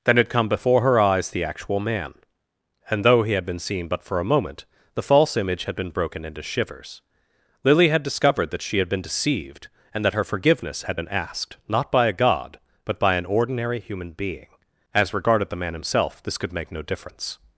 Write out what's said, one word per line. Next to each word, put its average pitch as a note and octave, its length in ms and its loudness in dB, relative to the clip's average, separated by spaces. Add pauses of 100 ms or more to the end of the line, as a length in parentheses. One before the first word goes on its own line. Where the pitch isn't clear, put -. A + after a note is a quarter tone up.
Then A#2+ 120 4
had A#2 120 2
come A2+ 200 0
before A#2+ 320 2
her B2 180 4
eyes F#2+ 300 2
the F2 140 -4
actual F2+ 360 -4
man; G2+ 340 -6 (760)
and G#2 160 -2
though A#2+ 160 6
he G#2+ 120 0
had F#2 120 -2
been F2+ 140 -6
seen F2+ 280 -6
but F2 140 -4
for F#2 180 -4
a F2 60 -2
moment, G#2+ 400 -2 (300)
the A2+ 80 -4
false C#3+ 340 4
image F#2 280 -2
had F#2+ 100 -6
been F#2 160 -6
broken E2 340 -4
into D2+ 160 -10
shivers. - 600 -8 (640)
Lily D#3 260 6
had D#3 120 2
discovered C#3 480 2
that - 140 -6
she - 160 -2
had F2+ 100 0
been F#2+ 140 -2
deceived, - 640 -4 (260)
and G#2+ 100 -4
that G2+ 120 2
her G#2+ 80 0
forgiveness F#2+ 600 0
had F#2 140 -4
been E2 140 -6
asked, - 480 -6 (100)
not A2+ 240 -2
by B2 160 4
a G#2 60 2
god, F2 480 0 (240)
but - 160 -6
by F#2+ 140 4
an F2 120 -2
ordinary A#2 540 -2
human F2+ 320 -10
being. E2+ 340 -6 (480)
As G#2 200 2
regarded G#2 360 2
the F2+ 60 -6
man F2 180 -6
himself, E2 480 -2
this - 160 -8
could E2+ 140 -6
make E2 180 -6
no D#2 120 -8
difference. - 560 -10 (200)